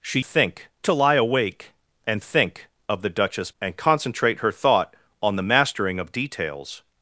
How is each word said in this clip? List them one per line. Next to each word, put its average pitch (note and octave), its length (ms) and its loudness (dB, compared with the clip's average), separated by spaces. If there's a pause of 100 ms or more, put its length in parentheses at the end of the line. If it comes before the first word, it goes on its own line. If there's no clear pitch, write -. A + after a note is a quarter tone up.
She - 200 -2
think - 460 -2 (160)
to F#3+ 100 2
lie C#3+ 220 4
awake A#2 560 0 (340)
and G#2+ 160 -2
think - 460 -2 (200)
of G2 140 -4
the G2+ 80 -2
Duchess' F#2+ 500 -2
and F#2+ 160 -6
concentrate B2+ 600 0
her G#2+ 140 0
thought A2+ 440 2 (240)
on G2+ 160 0
the F#2+ 60 -2
mastering G#2 560 2
of F2 140 -8
details. D#2+ 720 -8 (180)